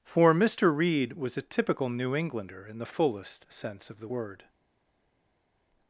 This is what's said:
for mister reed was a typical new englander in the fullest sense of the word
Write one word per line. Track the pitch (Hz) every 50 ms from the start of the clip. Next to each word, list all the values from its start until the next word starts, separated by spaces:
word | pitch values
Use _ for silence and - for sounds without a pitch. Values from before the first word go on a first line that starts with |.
| _
for | - - 170 170 165 160
mister | 170 220 226 - - 220 175 147
reed | 147 170 175 165 143 127 120 143
was | 165 135 123 -
a | 143 -
typical | _ - - 226 - 156 - 139
new | 123 120 120 127 127 135
englander | 151 165 160 123 110 98 90 95 92 98
in | 107 107 113
the | 117 -
fullest | - - 165 139 107 98 92 - - - - _ -
sense | - - 113 101 95 - -
of | 110 101
the | 110
word | 107 123 123 113 101 95 92 - _ _ _ _ _ _ _ _ _ _ _ _ _ _ _ _ _ _ _ _ _ _ _ _ _ _ _ _